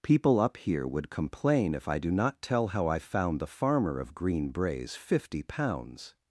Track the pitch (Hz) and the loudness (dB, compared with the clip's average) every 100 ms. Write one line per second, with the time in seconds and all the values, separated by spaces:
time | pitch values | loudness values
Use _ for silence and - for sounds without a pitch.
0 | - 151 143 117 117 - - 76 65 71 | 4 4 6 6 4 0 -2 0 0 -4
1 | 76 - 76 - 143 147 92 71 - 76 | -4 -4 -4 0 2 4 2 -2 -2 -2
2 | 80 92 123 - - 120 113 98 82 80 | 0 2 0 -2 -2 0 0 0 0 0
3 | - 98 90 76 78 - 135 143 92 65 | -2 -2 0 -2 -6 -2 0 2 0 -2
4 | 65 - 90 82 71 65 90 67 62 - | -8 -2 0 0 -2 -2 -2 -2 -8 -12
5 | - 160 - - - - 143 73 60 62 | -2 -2 -2 -8 -8 -4 -4 -4 -8 -14
6 | - _ _ | -18 _ _